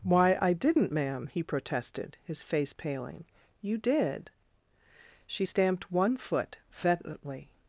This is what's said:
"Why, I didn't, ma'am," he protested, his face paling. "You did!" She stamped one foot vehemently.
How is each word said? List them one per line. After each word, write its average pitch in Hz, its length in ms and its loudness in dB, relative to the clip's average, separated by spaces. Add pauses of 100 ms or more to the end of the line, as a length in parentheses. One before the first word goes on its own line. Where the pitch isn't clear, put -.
"Why, 180 380 6
I 180 120 4
didn't, 240 420 2
ma'am," 135 360 -2
he - 140 -4
protested, - 800 -4
his - 180 -6
face 147 320 -2
paling. 139 520 -8 (360)
"You 208 160 -4
did!" 240 520 0 (960)
She - 200 -4
stamped 185 480 0
one 196 260 2
foot - 420 -2 (120)
vehemently. 143 760 -4 (200)